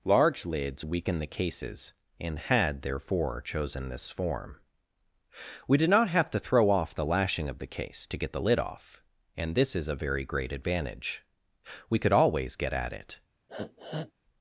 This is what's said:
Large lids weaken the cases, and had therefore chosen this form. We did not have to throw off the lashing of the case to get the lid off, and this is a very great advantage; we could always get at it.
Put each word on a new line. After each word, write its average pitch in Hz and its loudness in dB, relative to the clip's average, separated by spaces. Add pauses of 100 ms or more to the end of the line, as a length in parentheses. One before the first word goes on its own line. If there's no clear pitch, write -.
Large 117 4
lids 71 -2
weaken 85 0
the 76 -2
cases, - -4 (280)
and 80 -4
had 78 0
therefore 69 -2
chosen 71 -4
this 62 -4
form. 78 -6 (1040)
We 135 4
did 160 4
not 208 4
have 165 2
to 107 0
throw 110 4
off 92 2
the 76 0
lashing 85 0
of 65 -8
the - -8
case - -4
to - -6
get 78 -4
the 69 -4
lid 101 2
off, - -8 (340)
and 82 -4
this 131 2
is 78 -2
a 73 -2
very 69 -2
great 67 -4
advantage; 69 -4 (680)
we 113 2
could 92 4
always 87 4
get 67 -2
at 60 -2
it. - -12 (1200)